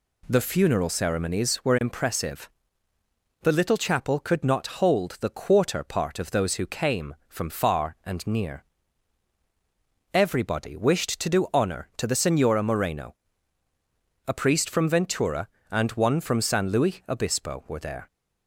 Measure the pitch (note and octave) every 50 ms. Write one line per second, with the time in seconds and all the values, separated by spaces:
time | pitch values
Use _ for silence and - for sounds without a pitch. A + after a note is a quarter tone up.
0 | _ _ _ _ - - A#2 B2+ - - - F3 F#3+ E3+ B2+ G2 F2 E2+ - -
1 | G2+ E2+ E2 E2 E2+ E2 F2 G2+ A#2+ A#2 - - _ C3 B2 B2 A#2 A#2+ - -
2 | D3 B2 - - - D#2+ C#2 - - - _ _ _ _ _ _ _ _ _ _
3 | _ _ _ _ _ _ _ _ - D#3+ D#3 D#3+ F3 - A3+ G#3+ - - E3+ C3+
4 | - - C3+ C#3+ _ - F3 D#3 - C3 C3+ - - - - - F#3+ F3+ D3+ G#2
5 | F2+ F2 - - - G#2+ _ - - - F#3+ G3+ F3+ - - E2+ D2 _ - G2
6 | D2+ D2+ - - F2+ - - G#2 F#2+ F2+ - - F#2 - - - D#3+ D3+ B2 F2+
7 | D2+ C#2+ C#2 _ _ _ - - F2+ D#2+ - - - A#2 F#2 D#2+ D2+ D#2 - _
8 | _ G2 F#2+ E2+ - G#2+ G#2+ A2+ G2+ D#2 C#2 C#2+ _ _ _ _ _ _ _ _
9 | _ _ _ _ _ _ _ _ _ _ _ _ _ _ _ _ _ _ _ _
10 | _ _ - F3+ G3+ F3+ - C3 G#2+ - E2 D2 - C#2 C#2+ D#2+ G2 C3+ F3 F3
11 | - - - - - E3 E3 F#3 F3 - - C#3+ A2+ F#2+ D#2 C2 - _ _ -
12 | - A2 B2+ - - F3+ E3+ D3+ C3 A#2 A2 G#2+ G#2 A2 A2+ G#2+ G2 F2 D#2 D2
13 | B1+ A#1 _ _ _ _ _ _ _ _ _ _ _ _ _ _ _ _ _ _
14 | _ _ _ _ _ - C3 - - C3+ C#3 C3 - - - E3+ E3 D#3+ D#3+ E3+
15 | F#3 - - - A#2 F2 D2 D2 - _ _ _ _ _ - A2 A2 A2+ - A2+
16 | A2 A#2 C3+ E3 - - B2 A2+ A2 - - G#2+ G2 F#2+ G2 A2+ D3 F#3+ F3+ -
17 | _ - B2+ - A2+ F2 - - _ D2+ C2+ C2+ _ - E2 D2+ - D2+ C2+ B1+
18 | - _ _ _ _ _ _ _ _